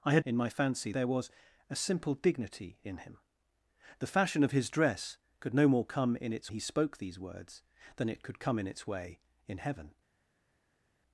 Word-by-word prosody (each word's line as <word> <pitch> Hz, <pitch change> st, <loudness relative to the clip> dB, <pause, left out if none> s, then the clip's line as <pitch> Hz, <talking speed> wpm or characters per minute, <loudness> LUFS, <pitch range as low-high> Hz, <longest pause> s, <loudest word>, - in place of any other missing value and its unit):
I 145 Hz, -, +4 dB
had 160 Hz, 0 st, +7 dB
in 120 Hz, -2 st, -1 dB
my 120 Hz, -1 st, +2 dB
fancy 135 Hz, +2 st, 0 dB
there 130 Hz, -2 st, +1 dB
was 130 Hz, -2 st, 0 dB, 0.4 s
a -, -, -6 dB
simple 170 Hz, -7 st, 0 dB
dignity 120 Hz, -, -1 dB
in 95 Hz, -4 st, -9 dB
him. -, -, -17 dB, 0.8 s
The -, -, -3 dB
fashion 185 Hz, -6 st, +4 dB
of 140 Hz, -, +3 dB
his 135 Hz, -4 st, +3 dB
dress 155 Hz, -2 st, +1 dB, 0.2 s
could -, -, -6 dB
no 145 Hz, +1 st, +8 dB
more 125 Hz, -4 st, +5 dB
come 125 Hz, -3 st, +1 dB
in 115 Hz, -2 st, -4 dB
its 110 Hz, -, -8 dB
he 110 Hz, +1 st, -7 dB
spoke 150 Hz, +7 st, 0 dB
these 95 Hz, -2 st, -9 dB
words 90 Hz, -8 st, -13 dB, 0.3 s
than -, -, -1 dB
it 110 Hz, -, -7 dB
could -, -, -12 dB
come 135 Hz, -7 st, 0 dB
in 95 Hz, -, -3 dB
its 95 Hz, -, -10 dB
way 90 Hz, -5 st, -7 dB, 0.3 s
in 100 Hz, -3 st, -8 dB
Heaven. 105 Hz, -, -7 dB
125 Hz, 195 wpm, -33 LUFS, 100-145 Hz, 0.8 s, no